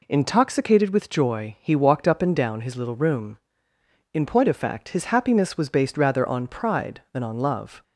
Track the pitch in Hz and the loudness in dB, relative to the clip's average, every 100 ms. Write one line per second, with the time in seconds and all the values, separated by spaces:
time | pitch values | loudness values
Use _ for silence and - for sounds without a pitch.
0 | - 143 131 220 262 - 262 214 202 202 | 0 0 2 2 2 -2 4 4 4 0
1 | - - 127 113 107 - - 151 139 147 | -2 0 0 0 -8 -8 0 4 4 4
2 | 180 160 180 156 120 110 123 123 120 117 | 2 2 2 0 0 -4 -8 -6 -6 -2
3 | 160 135 107 107 _ _ _ _ _ _ | 0 0 -6 -14 _ _ _ _ _ _
4 | _ 160 151 240 262 143 117 113 - 180 | _ -4 0 2 2 0 -4 -8 -6 -6
5 | - 240 254 226 185 - 147 143 135 - | 0 0 2 2 2 -4 -2 0 0 0
6 | 139 131 - 123 123 - 233 165 - - | 0 2 -2 -2 -6 -6 -2 -2 -4 -12
7 | _ 131 117 113 139 113 104 - _ | _ -8 -6 -2 -2 -4 -8 -18 _